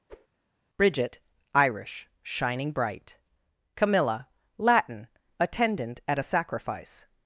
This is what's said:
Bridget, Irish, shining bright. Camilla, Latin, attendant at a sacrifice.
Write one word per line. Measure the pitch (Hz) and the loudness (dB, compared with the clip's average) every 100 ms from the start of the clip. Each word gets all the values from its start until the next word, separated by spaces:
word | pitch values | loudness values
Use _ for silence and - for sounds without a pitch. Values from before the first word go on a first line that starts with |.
| _ - _ _ _ _ _ - | _ -20 _ _ _ _ _ 2
Bridget, | 196 143 120 - _ _ _ | 2 2 -4 -6 _ _ _
Irish, | 139 139 104 - - - _ | 4 4 2 -10 -14 -18 _
shining | - - 127 123 147 | -8 -2 -2 -2 -4
bright. | 147 113 101 - - _ _ _ _ _ | -2 -2 -4 -14 -20 _ _ _ _ _
Camilla, | - 208 196 131 110 - _ _ - | -2 2 4 2 -2 -8 _ _ -2
Latin, | 220 240 - 110 113 _ _ _ | 4 4 2 -12 -14 _ _ _
attendant | 175 - 226 196 117 120 - | -2 2 0 0 -6 -8 -4
at | 139 | -2
a | |
sacrifice. | 139 175 160 113 - 92 78 - - _ | 0 0 -2 -6 -6 -8 -8 -10 -10 _